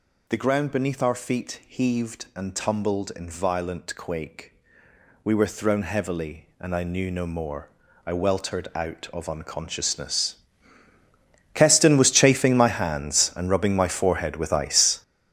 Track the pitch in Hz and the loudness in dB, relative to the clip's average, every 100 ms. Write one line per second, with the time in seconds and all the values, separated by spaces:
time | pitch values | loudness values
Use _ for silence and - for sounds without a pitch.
0 | _ _ _ 113 123 139 147 139 135 131 | _ _ _ -2 2 2 0 -2 -2 0
1 | 127 120 - 123 - - _ - 127 120 | 0 0 -2 -4 -4 -16 _ -2 0 0
2 | 113 - - - 95 92 - 107 104 101 | -4 -8 -14 -10 -8 -4 -2 0 0 -2
3 | 98 - 85 80 95 90 90 87 - - | -6 -10 -12 -2 0 0 -4 -8 -10 -12
4 | - 82 76 - - _ _ _ _ _ | -6 -6 -6 -14 -20 _ _ _ _ _
5 | _ _ 107 110 101 - 107 104 90 104 | _ _ 0 2 2 2 0 0 0 -4
6 | 95 87 78 76 _ _ 90 87 87 92 | -2 -4 -6 -10 _ _ -4 -4 -2 -4
7 | 92 90 87 82 80 71 - _ _ _ | -4 -4 -6 -6 -6 -8 -12 _ _ _
8 | - 90 95 95 - 92 87 - 82 80 | -6 0 0 0 -2 -8 -6 -6 -6 -8
9 | - 87 82 78 80 - 82 - - - | -12 -10 -8 -8 -8 -10 -8 -6 -4 -6
10 | 69 - - - _ _ _ - _ _ | -6 -4 -4 -8 _ _ _ -20 _ _
11 | _ _ _ _ _ - 151 - 160 143 | _ _ _ _ _ 4 6 8 6 6
12 | 127 - 139 135 131 127 120 95 87 76 | 6 8 6 6 4 4 4 2 -2 -4
13 | 73 - - - 90 95 104 95 92 - | -2 0 0 -2 0 2 2 2 0 2
14 | 95 87 82 71 80 76 71 - - - | 0 0 -4 -4 -2 -2 0 2 2 0
15 | _ _ _ | _ _ _